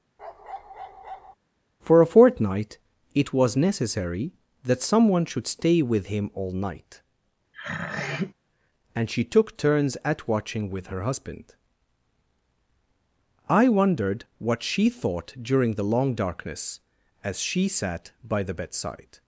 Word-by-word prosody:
For 165 +1 +7
a 165 - +9
fortnight 110 - +5 0.4
it 145 -1 +1
was 130 -2 +2
necessary 120 - -1 0.3
that 125 0 0
someone 205 -6 +4
should 125 -7 -7
stay 165 0 +2
with 110 -8 0
him 105 0 -4
all 95 -1 -6
night, 95 -3 -8 1.9
and 115 -2 -3
she 120 +1 -1
took 220 - +2
turns 145 -3 +1
at 155 -1 -3
watching 105 -1 -3
with 95 -1 -9
her 95 0 -8
husband. 130 +2 -6 2.0
I 215 - +6
wondered 175 - +1
what 115 +1 -2
she 205 - +2
thought 90 - -6
during 125 -2 +1
the 100 -1 -4
long 125 +5 +1
darkness 95 -6 -5 0.4
as - - -5
she 185 +2 0
sat 100 - -3
by 105 -2 -2
the 95 0 -7
bedside. - - -7
120 Hz, 120 wpm, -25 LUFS, 100-165 Hz, 2.0 s, a